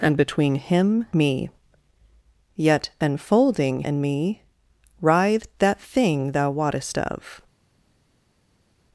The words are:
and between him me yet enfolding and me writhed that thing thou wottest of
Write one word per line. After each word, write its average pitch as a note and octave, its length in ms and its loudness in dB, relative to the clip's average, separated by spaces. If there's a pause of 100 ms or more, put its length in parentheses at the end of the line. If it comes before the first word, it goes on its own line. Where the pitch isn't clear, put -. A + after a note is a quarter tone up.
and D3+ 160 2
between C#3+ 400 0
him G3 580 0
me C#3+ 380 0 (1040)
yet D#3 340 0 (100)
enfolding D#3 800 0
and C#3+ 200 -4
me C#3+ 440 -4 (560)
writhed F#3 480 2 (100)
that G3 220 0
thing D3+ 500 0
thou C#3+ 200 0
wottest C#3+ 460 -4
of - 440 -8 (1500)